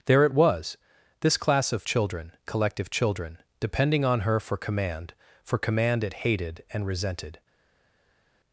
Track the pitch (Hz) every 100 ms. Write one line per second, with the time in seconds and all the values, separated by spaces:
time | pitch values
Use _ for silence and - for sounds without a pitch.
0 | - 135 147 135 165 87 78 - _ _
1 | _ _ 156 - - 139 - 107 - 120
2 | 101 87 80 _ - 110 107 - 95 -
3 | 113 98 82 82 _ _ 110 - 143 151
4 | 135 120 98 110 - 101 - 104 95 80
5 | 85 _ _ _ - 117 - 110 117 120
6 | 104 - 120 107 85 82 - 110 98 90
7 | 98 90 76 78 _ _ _ _ _ _
8 | _ _ _ _ _